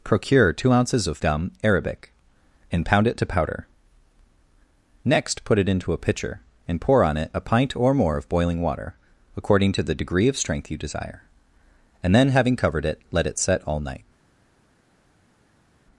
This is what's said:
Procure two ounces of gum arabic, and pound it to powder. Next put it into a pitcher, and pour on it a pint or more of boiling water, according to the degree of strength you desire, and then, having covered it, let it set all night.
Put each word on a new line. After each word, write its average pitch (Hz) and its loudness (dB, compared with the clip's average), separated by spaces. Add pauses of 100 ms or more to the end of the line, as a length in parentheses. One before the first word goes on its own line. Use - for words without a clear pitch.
Procure 110 2
two 127 0
ounces 123 2
of 76 -6
gum 80 -2 (100)
arabic, - -2 (600)
and 85 -2
pound 104 2
it 120 -2
to - -2
powder. - -4 (1400)
Next - 0
put 110 2
it 95 2
into 92 0
a 78 0
pitcher, - -4 (260)
and 85 -4
pour 131 4
on 76 2
it 78 -4
a 92 -4
pint 120 0
or 127 0
more 85 0
of 71 -10
boiling 87 0
water, - -4 (420)
according 98 2
to - -2
the 78 -2
degree 87 0
of 139 -2
strength - -6
you 78 -6
desire, 78 -10 (800)
and 90 4
then, 135 6
having 127 2
covered 78 -2
it, 78 -4 (100)
let 80 0
it - -6
set - 0
all 76 -4
night. 67 -10 (1900)